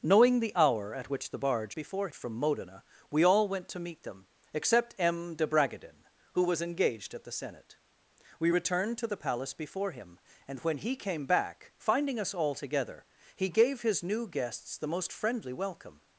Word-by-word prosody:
Knowing 235 Hz, +9 st, +8 dB
the 225 Hz, -3 st, -2 dB
hour 115 Hz, -, +4 dB
at 130 Hz, 0 st, -8 dB
which 135 Hz, -, -3 dB
the -, -, -6 dB
barge 120 Hz, -6 st, -1 dB
before 190 Hz, +5 st, -4 dB
from 120 Hz, -4 st, -7 dB
Modena, 115 Hz, -8 st, -2 dB, 0.3 s
we 155 Hz, +3 st, +5 dB
all 205 Hz, +3 st, +7 dB
went 190 Hz, -2 st, -4 dB
to 180 Hz, -, -7 dB
meet 170 Hz, -3 st, -8 dB
them, 95 Hz, -1 st, -12 dB, 0.3 s
except 235 Hz, +10 st, +3 dB
M. 170 Hz, -1 st, 0 dB
de 155 Hz, 0 st, +1 dB
Bragadin, 150 Hz, -3 st, 0 dB, 0.3 s
who 180 Hz, -, +4 dB
was 175 Hz, -2 st, +1 dB
engaged 170 Hz, -, -1 dB
at -, -, -10 dB
the -, -, -12 dB
senate. -, -, -8 dB, 0.6 s
We 165 Hz, +1 st, +3 dB
returned 180 Hz, +6 st, +1 dB
to 230 Hz, -, -1 dB
the 205 Hz, -2 st, -3 dB
palace 130 Hz, -2 st, -3 dB
before 190 Hz, +6 st, -4 dB
him, 90 Hz, -9 st, -15 dB, 0.3 s
and 135 Hz, -1 st, -7 dB
when 160 Hz, -3 st, -1 dB
he 255 Hz, +5 st, -2 dB
came 170 Hz, -, -4 dB
back, 180 Hz, -, +1 dB
finding 260 Hz, +2 st, +1 dB
us 200 Hz, -1 st, -2 dB
all 150 Hz, -5 st, 0 dB
together, -, -, -3 dB, 0.3 s
he 190 Hz, 0 st, 0 dB
gave 240 Hz, +6 st, +4 dB
his 220 Hz, -6 st, +2 dB
new 215 Hz, +6 st, -2 dB
guests 125 Hz, -, -4 dB
the 155 Hz, -, -5 dB
most 175 Hz, +2 st, -2 dB
friendly 220 Hz, -, -2 dB
welcome. 165 Hz, -, -7 dB
170 Hz, 190 wpm, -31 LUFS, 140-200 Hz, 0.6 s, Knowing